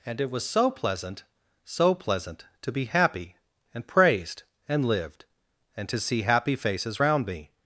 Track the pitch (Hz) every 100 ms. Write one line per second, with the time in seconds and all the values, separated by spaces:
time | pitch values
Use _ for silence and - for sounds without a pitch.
0 | - 117 135 123 - 214 254 254 104 95
1 | 92 98 _ _ _ _ - - 175 180
2 | - 95 87 82 - _ - 131 120 170
3 | 170 - 87 _ _ _ _ 117 - 185
4 | 185 104 85 - _ _ - 151 123 104
5 | 80 _ - _ _ _ _ - 101 117
6 | - 120 107 120 147 135 107 95 113 110
7 | 143 151 101 87 76 _